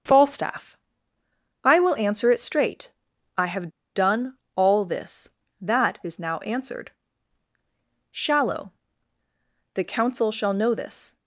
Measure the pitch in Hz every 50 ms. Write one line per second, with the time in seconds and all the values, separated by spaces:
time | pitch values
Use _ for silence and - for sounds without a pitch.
0 | _ - 269 269 285 277 - - 156 - - - - - - _ _ _ _ _
1 | _ _ _ _ _ _ _ _ _ _ _ _ _ 254 302 349 359 359 - 226
2 | 214 202 208 - - 240 247 247 - - - 302 247 - - _ - - _ _
3 | _ _ _ _ _ _ _ - 180 180 180 196 175 165 _ _ _ _ _ -
4 | 185 190 208 233 254 262 262 _ _ _ _ 190 190 190 202 214 202 175 160 -
5 | - - - - - - _ _ _ _ _ _ 190 175 220 254 240 170 - -
6 | - 170 - - 170 165 165 - - - 220 254 262 - - - - - _ _
7 | _ _ _ _ _ _ _ _ _ _ _ _ _ _ _ _ _ _ _ _
8 | _ _ _ - - - 294 294 269 190 - - - 190 _ _ _ _ _ _
9 | _ _ _ _ _ _ _ _ _ _ _ _ _ _ _ - 180 - - 240
10 | 226 247 247 - 233 214 214 - 214 202 196 196 214 240 226 - - - - -
11 | - - - _ _